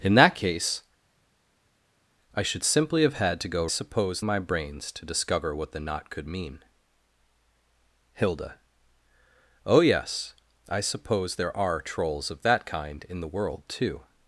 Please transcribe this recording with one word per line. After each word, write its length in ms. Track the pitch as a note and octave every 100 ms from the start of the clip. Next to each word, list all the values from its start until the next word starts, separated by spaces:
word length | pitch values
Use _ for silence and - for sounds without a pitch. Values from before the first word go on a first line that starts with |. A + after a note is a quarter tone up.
In 140 | F#2+
that 200 | A2 E3+
case, 460 | - F#2+ E2+ - - _ _ _ _ _ _ _ _ _ _ _ _ _ _ _
I 80 | -
should 220 | G2 G2
simply 380 | - D3+ D#3 D#3+
have 120 | D3+
had 260 | C3+ G2 F2+
to 80 | G2
go 180 | E2+ E2
suppose 560 | - - - G2 F2+
my 140 | G#2+ G2+
brains 540 | F2+ F2 D2 C#2+ -
to 140 | - D#2+
discover 480 | E2 - F2 D#2+
what 180 | D2+ D#2
the 80 | -
knot 300 | D2+ D2+ -
could 180 | - D2+
mean. 320 | F2+ D#2+ D2 _ _ _ _ _ _ _ _ _ _ _ _ _ _ _
Hilda. 460 | - G2+ D#2 - - _ _ _ _ _ _ _ _ _ _ -
Oh 140 | B2+
yes, 540 | E3 E2+ - - - - _ _ -
I 120 | G2+
suppose 560 | - A2 - G#2+ F2+ -
there 200 | F2 G2+
are 260 | F#2+ D#2+
trolls 480 | - - E2 D2 -
of 120 | D#2+
that 240 | A#2 A#2+ -
kind 380 | D#2+ D2+ D2 -
in 100 | F2+
the 80 | D#2+
world, 360 | F#2 G2 - -
too. 340 | - A2+ - - _